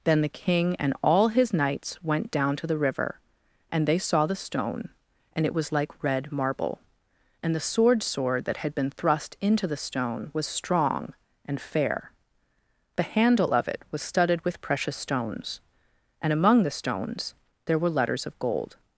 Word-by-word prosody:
Then 160 -2 +5
the 150 - +1
King 175 +2 +1
and 140 -1 0
all 190 +8 +6
his 235 0 +3
knights 140 -5 -1
went 155 -2 -1
down 140 -2 +1
to 165 - -6
the 160 -1 0
river, 140 -3 -1 0.5
and 155 -2 +1
they 155 +4 +4
saw 160 -5 +3
the 195 - -2
stone, - - -4 0.4
and 160 - +1
it - - 0
was 160 -3 -2
like 150 -1 -2
red 140 +1 -1
marble. 135 -2 -2 0.6
And 165 0 +1
the - - -1
sword 225 +8 +4
sword 130 -2 -1
that - - -2
had 150 -1 -4
been 140 -1 -1
thrust 150 0 0
into 210 -1 +3
the 150 -3 -4
stone 125 0 -4
was 155 -1 -1
strong - - 0 0.3
and - - -4
fair. - - -2 0.8
The - - +1
handle 225 -4 +4
of 120 - +3
it - - -5
was 150 - -5
studded 175 0 +2
with 175 -1 -2
precious 140 +1 -1
stones, 120 -7 -4 0.6
and 155 -1 +2
among 210 +9 +7
the 145 - -1
stones - - -4 0.3
there 160 0 +2
were 175 +2 +2
letters 130 -7 0
of - - -10
gold. - - -3
155 Hz, 175 wpm, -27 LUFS, 140-175 Hz, 0.8 s, among